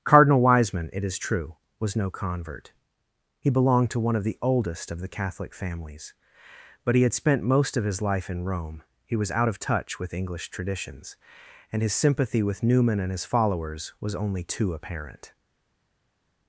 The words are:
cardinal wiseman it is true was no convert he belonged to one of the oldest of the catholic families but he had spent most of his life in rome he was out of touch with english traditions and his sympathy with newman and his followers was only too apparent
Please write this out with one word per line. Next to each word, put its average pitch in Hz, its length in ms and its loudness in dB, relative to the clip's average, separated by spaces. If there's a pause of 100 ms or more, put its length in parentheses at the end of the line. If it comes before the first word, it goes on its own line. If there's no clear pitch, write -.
cardinal 143 380 8
wiseman 120 500 4
it 95 120 -4
is 92 160 -4
true 82 380 -4 (220)
was 104 160 -2
no 101 140 0
convert 87 640 -8 (680)
he 143 120 0
belonged 127 400 4
to 120 80 -2
one 113 160 0
of 104 80 0
the 104 180 -2
oldest 120 480 -2
of 85 100 -6
the 92 80 -8
catholic 95 460 -6
families 82 640 -10 (680)
but 120 120 0
he 123 80 6
had 123 100 4
spent 139 300 2
most 135 340 2
of 113 60 0
his 98 180 -2
life 98 260 0
in 87 160 -4
rome 82 380 -6 (240)
he - 100 -4
was 104 140 0
out 117 180 0
of 107 140 -2
touch - 400 -4
with 90 140 -6
english 90 380 -6
traditions 90 680 -8 (520)
and 110 120 -2
his 110 120 0
sympathy 131 480 2
with 101 220 0
newman 117 380 2
and 92 100 -4
his 90 140 -6
followers 85 760 -2
was 104 160 -6
only 95 260 -4
too 95 300 -2
apparent 78 640 -12 (1160)